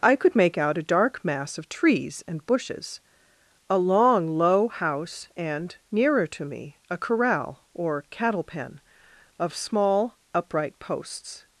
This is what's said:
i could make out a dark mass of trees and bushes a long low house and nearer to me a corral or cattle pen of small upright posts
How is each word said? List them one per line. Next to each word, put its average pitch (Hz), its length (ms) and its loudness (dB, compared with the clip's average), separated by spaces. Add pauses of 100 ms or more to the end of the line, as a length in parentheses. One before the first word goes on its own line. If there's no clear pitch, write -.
i 254 120 10
could - 200 4
make 180 220 6
out 151 200 0
a 160 60 -4
dark 190 400 2
mass 139 340 -4
of 160 120 -14
trees 147 580 0
and 160 180 -8
bushes - 560 -4 (680)
a 190 80 2
long 185 600 4
low 185 300 4
house 160 720 -6
and 165 380 -6 (160)
nearer 233 360 2
to - 160 -12
me 143 340 -12 (120)
a 180 80 -6
corral 226 640 -2 (140)
or 156 360 -4
cattle 214 340 -4
pen 139 380 -12 (560)
of 170 180 -4
small 202 600 0 (160)
upright 165 460 -4
posts - 680 -10 (160)